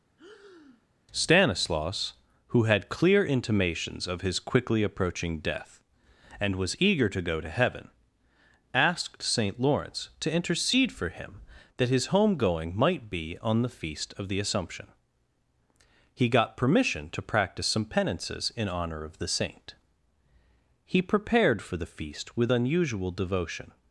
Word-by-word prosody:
Stanislaus, 75 0 +3 0.3
who 120 -1 +3
had 105 -3 +3
clear 195 +4 +4
intimations 105 - -1
of 90 0 -6
his 95 -1 -1
quickly 115 -3 +1
approaching 85 -4 -3
death, - - -6 0.6
and 100 -2 0
was 95 - -3
eager 180 - +4
to 95 -1 -4
go 85 -2 -2
to 80 0 -9
heaven, - - 0 0.8
asked - - +2
Saint 115 0 0
Lawrence 130 - -1
to 160 - -2
intercede 175 +9 +3
for - - -5
him - - -15 0.4
that 125 -1 +2
his 130 0 +2
home 200 +1 +4
going 85 - -1
might 135 - +1
be 85 0 -7
on 115 +1 +1
the 125 - -1
Feast 80 -11 -8
of 100 -2 -7
the 100 0 -2
Assumption. 100 -3 -3 1.3
He 125 - +2
got 115 -2 +3
permission 125 - +2
to - - -7
practice - - -1
some 110 -1 +2
penances 200 - -2
in 110 -3 -2
honor 85 -4 -5
of 80 - -15
the - - -6
Saint. - - -3 1.1
He 185 - +2
prepared 210 - +3
for - - -7
the - - -7
feast 75 +5 -11
with 120 +2 +2
unusual 125 - +1
devotion. 90 -2 -5
110 Hz, 140 wpm, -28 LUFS, 90-135 Hz, 1.3 s, clear